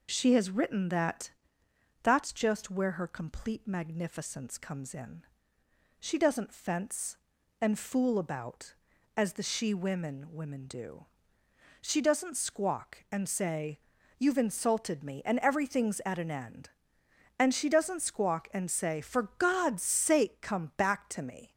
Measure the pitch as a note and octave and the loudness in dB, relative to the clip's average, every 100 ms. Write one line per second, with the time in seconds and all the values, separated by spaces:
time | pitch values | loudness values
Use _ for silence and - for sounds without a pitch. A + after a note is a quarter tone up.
0 | - - B3+ B3 F#3+ F#3+ D#4+ G#3+ F#3 E3+ | -4 2 6 6 4 0 0 0 0 0
1 | E3 - - _ _ _ _ _ _ _ | 0 -4 -14 _ _ _ _ _ _ _
2 | A3+ C4+ - - A3 G#3+ - F#3 F#3+ E3 | 2 2 2 0 0 0 -4 -2 -2 -2
3 | F3 - D#3+ - A3+ A3 - F#3 D#3+ E3 | -6 -6 -8 -6 -6 -6 -4 -6 -4 -6
4 | E3+ - - D3 B2 - - C#3 C3+ - | -6 -6 -10 -10 -10 -12 -10 -8 -8 -10
5 | - D#3+ _ _ _ _ _ _ _ _ | -12 -14 _ _ _ _ _ _ _ _
6 | - D#4 D#4 B3 G3+ - - F3 G#3+ - | -6 4 4 2 -6 -6 -2 -2 -2 -6
7 | - - _ _ _ _ G#3+ G#3 - C4 | -8 -10 _ _ _ _ 0 0 0 2
8 | B3+ G#3+ D#3+ C#3 A#2+ - - _ _ _ | 4 2 0 -6 -6 -12 -20 _ _ _
9 | _ - G3+ - - - A3 G3+ F#3+ F#3 | _ 0 0 0 -4 -2 0 0 0 -2
10 | D#3+ C3+ D3+ D#3+ D3+ C#3 C3+ B2+ G2 - | -4 -6 -10 -10 -8 -8 -10 -10 -10 -12
11 | - _ _ _ _ _ - - - D4+ | -20 _ _ _ _ _ -20 -14 -2 4
12 | D4+ D4 F4+ C#4 - - G3 C3+ - - | 4 4 0 -4 -6 0 0 0 -6 -20
13 | _ G3+ F#3+ - F3+ D#3 D3+ D3 _ _ | _ -4 -2 0 0 -2 -4 -10 _ _
14 | _ _ C#4 C4+ A3+ - A#3 A3 - D3+ | _ _ 2 4 2 2 2 2 0 -6
15 | C#3+ C#3 - A#3+ C4+ C#4 C#4 C4 A3 G3 | -6 -6 0 2 2 2 0 2 2 0
16 | F#3+ F3+ E3 C#3+ A#2 - - _ _ _ | -2 -2 -2 -4 -6 -12 -20 _ _ _
17 | _ _ _ - C4 B3+ D4 D#4 D#4+ F4+ | _ _ _ 2 4 4 4 4 4 -4
18 | - - G3 E3 - G3 F#3 - F3 D#3 | -4 0 0 0 -2 -4 -2 -2 0 -2
19 | - B3 G#3 - F4+ F#4 F4+ F#3+ - - | 0 -2 -2 2 2 4 2 0 0 2
20 | - D#4 G#3+ _ - F#3+ D#3+ - G3 G3+ | 6 6 4 _ -4 -4 -4 0 2 2
21 | - - C3 F#2+ - | -4 -8 -8 -10 -20